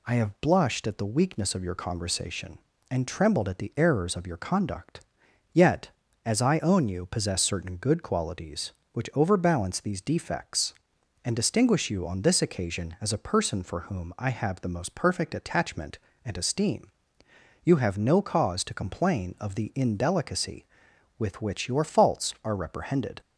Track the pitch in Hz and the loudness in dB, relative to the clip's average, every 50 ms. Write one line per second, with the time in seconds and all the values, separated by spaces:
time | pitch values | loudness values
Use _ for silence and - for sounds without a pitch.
0 | _ - 127 120 113 104 - _ - 143 175 190 160 117 - - - 113 101 - | _ 0 0 2 2 0 -2 _ 2 4 4 4 4 2 0 -2 -4 -6 -4 -2
1 | 104 101 110 147 190 185 - - 98 - - 98 92 87 85 - - 87 87 85 | -4 -2 2 2 0 2 0 -4 -4 -2 -2 -4 -4 -4 -6 -4 -4 -6 -4 -4
2 | 85 87 - - 87 87 - - - 87 80 - _ _ _ _ _ _ 127 127 | -4 -4 -4 -4 -4 -8 -8 -10 -10 -12 -16 -18 _ _ _ _ _ _ -2 -2
3 | 127 - - - 185 220 208 131 98 98 90 - 98 90 _ - 156 175 143 101 | -2 -2 0 2 4 4 4 4 2 0 -2 -4 -6 -6 _ 4 4 4 4 2
4 | 87 85 - 92 87 92 85 - - - 175 202 190 - 85 90 - - _ - | 0 -2 -4 -6 -6 -8 -10 -10 -4 -2 0 0 0 0 -4 -8 -10 -18 _ -20
5 | _ _ _ _ _ _ _ _ _ _ _ 160 180 151 95 - - - _ _ | _ _ _ _ _ _ _ _ _ _ _ 6 6 6 6 0 -8 -18 _ _
6 | _ _ _ _ _ 117 110 - 123 131 156 160 - 165 196 190 143 104 92 90 | _ _ _ _ _ -2 0 2 4 4 4 4 4 4 4 4 4 2 -2 -4
7 | 90 - - 120 101 104 95 92 - - 104 92 82 92 90 90 - 127 160 170 | -6 -4 -4 -2 0 0 0 0 0 0 0 -2 -4 -6 -10 -4 0 0 0 0
8 | - - - 87 82 78 90 - 85 78 - - - - _ _ _ _ _ 117 | 0 -2 -2 -2 -2 -4 -8 -10 -12 -12 -10 -10 -10 -10 _ _ _ _ _ -6
9 | 117 - - 131 151 175 208 190 170 175 165 127 95 92 - - - 110 101 90 | -6 -2 2 2 4 6 4 4 6 4 4 4 0 -2 -4 -4 -6 -6 -6 -4
10 | _ - 156 170 - - 82 - - _ - - - - - _ _ _ _ _ | _ 0 -2 -2 0 -4 -8 -8 -8 _ -4 -2 -2 -2 -6 _ _ _ _ _
11 | _ _ _ _ _ 123 113 117 113 - - 214 254 240 220 - - - 110 92 | _ _ _ _ _ -4 -2 0 0 0 2 4 4 4 4 2 0 -2 -2 -4
12 | 85 80 90 95 98 165 185 - 156 - - - 90 85 - - 85 82 82 - | -2 -4 -4 2 2 4 4 4 0 -2 -4 -6 -6 -4 -4 -6 -8 -8 -8 -6
13 | - 104 110 - _ - - 220 208 - - 98 87 - - 87 - - 101 92 | -4 -4 -4 -4 _ 0 2 2 2 2 -2 -4 -4 -4 -6 -8 -6 -6 -8 -8
14 | 85 85 85 - 120 131 120 - - 98 92 - - 92 87 87 87 - _ - | -8 -10 -10 -4 -4 -4 -2 -2 -4 -4 -4 -4 -6 -6 -6 -6 -8 -10 _ 0
15 | - 175 180 - 165 - - - _ - - 170 165 - - 90 80 73 - - | 0 0 0 0 -4 -4 -6 -10 _ -2 -2 -2 -2 -2 -6 -8 -10 -10 -12 -16
16 | _ _ _ _ _ 120 90 90 - - - - 208 196 113 - - - _ _ | _ _ _ _ _ -10 -8 -4 -4 -4 -2 0 -2 -2 -2 -4 -10 -18 _ _
17 | _ _ _ _ - _ _ - _ _ _ _ _ 165 175 143 123 104 92 101 | _ _ _ _ -20 _ _ -20 _ _ _ _ _ 6 6 6 6 2 2 2
18 | 104 123 160 202 196 - - 170 139 98 87 95 - - - - 95 95 - - | 2 4 4 4 2 2 2 2 2 2 0 -4 -6 -6 -6 -6 -6 -8 -2 0
19 | 170 190 170 113 90 90 98 _ - 104 95 117 107 - _ 139 131 120 104 98 | 0 0 0 0 -4 -6 -8 _ -8 -6 -4 -4 -6 -4 _ -2 0 0 0 2
20 | 120 151 196 175 - - 92 - - - - - _ _ _ _ _ _ _ _ | 0 2 2 0 -2 -2 -4 -4 -4 -6 -8 -14 _ _ _ _ _ _ _ _
21 | _ _ _ _ 113 104 - - 110 104 92 - - - 123 143 156 - - 220 | _ _ _ _ -4 -4 -4 -4 -4 -4 -4 -4 -4 -2 0 0 0 2 4 6
22 | 202 123 78 - - - - _ - 110 107 95 85 - - - - - 135 139 | 6 6 4 -2 -6 -8 -8 _ -4 -4 -2 -2 -4 -6 -6 -10 -6 -2 -2 -2
23 | 110 98 - - _ _ _ | -2 -4 -10 -14 _ _ _